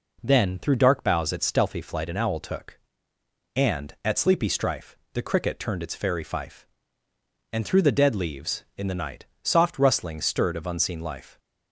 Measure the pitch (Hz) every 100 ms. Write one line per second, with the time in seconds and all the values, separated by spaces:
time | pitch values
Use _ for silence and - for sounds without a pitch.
0 | _ _ 113 135 95 95 - 127 127 143
1 | 104 85 80 87 - - 101 87 - 80
2 | 82 90 110 82 - 76 - - _ _
3 | _ _ _ _ _ - 135 73 71 -
4 | 107 - - 190 98 - 95 73 - _
5 | _ 120 - 185 - - - 95 82 -
6 | 98 85 78 80 71 - _ _ _ _
7 | _ _ _ _ _ 113 110 190 160 117
8 | 139 107 87 69 73 - _ - 98 90
9 | 73 58 - _ - 170 170 - 135 -
10 | 87 78 - - 95 85 85 85 - 82
11 | 82 69 - _ _ _ _